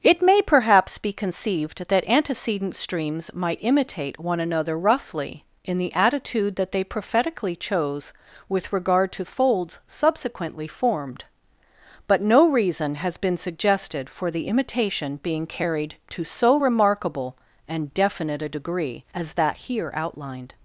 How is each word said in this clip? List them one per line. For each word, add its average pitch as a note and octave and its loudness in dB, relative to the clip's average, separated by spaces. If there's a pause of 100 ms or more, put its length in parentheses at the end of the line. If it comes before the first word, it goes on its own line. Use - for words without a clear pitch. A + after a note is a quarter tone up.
It - 6
may F#4+ 6
perhaps A3+ 4
be G#3 -4
conceived F3+ -4
that F#3+ 2
antecedent G#3+ 0
streams D#3+ -4
might F3 -2
imitate A3+ 0
one E3+ -2
another E3 -2
roughly E3+ 0 (220)
in F3+ -2
the F3+ -2
attitude G#3 0
that F#3 -2
they F#3+ -2
prophetically G#3+ -2
chose D3 -2 (340)
with F#3 -2
regard F#3 2
to F3+ -6
folds G#3 0
subsequently F#3 -2
formed, D3+ -2 (840)
but F#3 4
no A#3+ 6
reason F3+ 0
has E3 -4
been F3+ 0
suggested E3+ -2
for - -4
the D#3+ -4
imitation G3+ -2
being D#3+ -2
carried D#3 -4 (120)
to - -8
so B3+ 2
remarkable G3+ 0 (320)
and D#3 -4
definite D#3 0
a D3 -6
degree D3+ -4 (120)
as E3 -6
that D#3 2
here G#3+ -4
outlined. C3+ -6 (100)